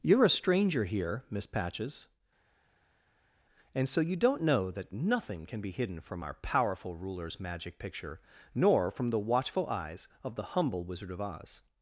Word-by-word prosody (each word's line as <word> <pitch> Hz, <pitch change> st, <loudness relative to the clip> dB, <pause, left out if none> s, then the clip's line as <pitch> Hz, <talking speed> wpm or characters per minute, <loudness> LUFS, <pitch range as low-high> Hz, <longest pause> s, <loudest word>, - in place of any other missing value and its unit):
You're 225 Hz, +7 st, +8 dB
a 200 Hz, -, +8 dB
stranger 185 Hz, -, +4 dB
here, 100 Hz, +5 st, -2 dB
Miss 100 Hz, -1 st, -4 dB
Patches, 85 Hz, 0 st, -4 dB, 1.7 s
and 130 Hz, 0 st, +1 dB
so 135 Hz, +5 st, +2 dB
you 175 Hz, +4 st, 0 dB
don't 250 Hz, +9 st, +4 dB
know 140 Hz, -12 st, +4 dB
that 95 Hz, 0 st, -8 dB
nothing 120 Hz, -, -1 dB
can 105 Hz, +5 st, -7 dB
be 100 Hz, -2 st, -5 dB
hidden 90 Hz, -5 st, -4 dB
from 85 Hz, +1 st, -9 dB
our 75 Hz, -5 st, -7 dB
powerful 90 Hz, +4 st, 0 dB
Ruler's 90 Hz, -2 st, -7 dB
Magic 85 Hz, -3 st, -7 dB
Picture -, -, -9 dB, 0.4 s
nor -, -, +6 dB
from 120 Hz, -, -2 dB
the 115 Hz, -2 st, +2 dB
watchful 120 Hz, +5 st, +1 dB
eyes -, -, -5 dB, 0.2 s
of -, -, -6 dB
the -, -, -7 dB
humble 90 Hz, -1 st, +1 dB
Wizard 90 Hz, +2 st, -8 dB
of 90 Hz, -, -7 dB
Oz. 100 Hz, -1 st, -8 dB
105 Hz, 170 wpm, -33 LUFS, 90-135 Hz, 1.7 s, You're